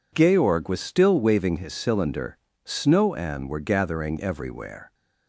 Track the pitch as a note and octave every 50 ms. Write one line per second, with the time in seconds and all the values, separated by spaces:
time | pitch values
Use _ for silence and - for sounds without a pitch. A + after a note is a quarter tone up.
0 | _ _ _ - D#3 F3 G3 F#3+ C#3 G2+ E2+ E2 D#2 - F#2 - - - - -
1 | F#3 G3+ F#3+ D3 G#2+ A2 G#2+ G2+ E2+ F#2 E2+ E2 F2+ D2+ - - - B2 A2+ G2+
2 | F2 D2 - D2 B1+ A1+ - _ _ _ _ _ _ - - - - C#3+ D#3+ G3
3 | G#3+ G3+ - - F2 D#2+ C#2+ C#2 C2+ C2+ D2 D#2 D2+ G#2+ G2+ G2 G2 E2 E2 D#2+
4 | D#2 D#2 D#2 - - G2 E2 C#2+ C2+ B1+ A#1 A#1+ G#1 G1+ G1+ G1+ - - _ _
5 | _ _ _ _ _